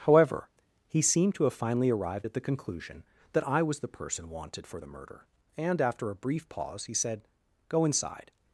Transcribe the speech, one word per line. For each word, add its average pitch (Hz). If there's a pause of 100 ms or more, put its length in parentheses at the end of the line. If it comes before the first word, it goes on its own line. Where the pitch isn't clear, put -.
However, 151 (380)
he 160
seemed 185
to -
have 131
finally 120
arrived 101
at 110
the 127
conclusion - (300)
that -
I 147
was 151
the -
person 82
wanted 80
for 87
the 80
murder, 69 (320)
and 160
after 120
a 98
brief 143
pause 76
he 117
said, 110 (420)
"Go 165
inside." - (220)